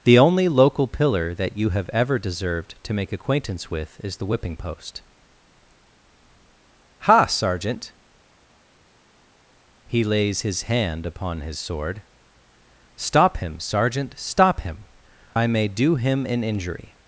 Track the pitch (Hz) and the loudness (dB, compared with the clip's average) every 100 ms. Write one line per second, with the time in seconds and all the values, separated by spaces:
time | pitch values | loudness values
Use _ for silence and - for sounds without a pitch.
0 | - 120 147 185 185 131 139 - 131 - | 8 8 8 4 2 6 4 4 -4 0
1 | 147 95 85 87 95 104 107 98 90 110 | 2 2 -2 -2 -4 -2 0 0 -2 -2
2 | 127 131 98 85 92 85 82 - - 104 | 0 0 -2 -4 -2 -4 -6 -16 -6 -4
3 | 95 95 - 143 - 92 - 80 78 - | -4 -6 -2 -2 -2 -8 -6 -6 -8 -10
4 | 101 - 98 113 - 78 87 76 - - | -12 -8 -4 -4 -4 -8 -10 -10 -14 -18
5 | - _ _ _ _ _ _ _ _ _ | -20 _ _ _ _ _ _ _ _ _
6 | _ _ _ _ _ _ _ _ _ _ | _ _ _ _ _ _ _ _ _ _
7 | - 220 117 - 101 90 101 - - _ | 4 4 4 0 -2 -2 -4 -8 -12 _
8 | _ _ _ _ _ _ _ _ _ _ | _ _ _ _ _ _ _ _ _ _
9 | _ _ _ _ _ _ _ _ - 120 | _ _ _ _ _ _ _ _ -4 -2
10 | 107 107 104 98 107 92 - 117 92 80 | 0 2 0 0 -4 -6 -2 -2 -2 -4
11 | 85 - 92 82 76 76 - 80 78 107 | -6 -6 -6 -6 -8 -10 -8 -6 -6 -8
12 | - _ _ _ _ _ _ _ _ - | -14 _ _ _ _ _ _ _ _ -12
13 | - 147 180 - 87 78 - 104 120 123 | 0 2 2 2 -8 -8 -4 0 0 -2
14 | 135 - - - 190 - 87 80 - - | -8 -10 -4 4 4 2 -6 -12 -16 -20
15 | - - - 117 117 113 107 98 143 147 | -20 -20 -4 0 2 2 0 2 2 2
16 | 127 135 131 120 113 107 90 - - _ | 0 0 0 -2 -2 -2 -4 -8 -12 _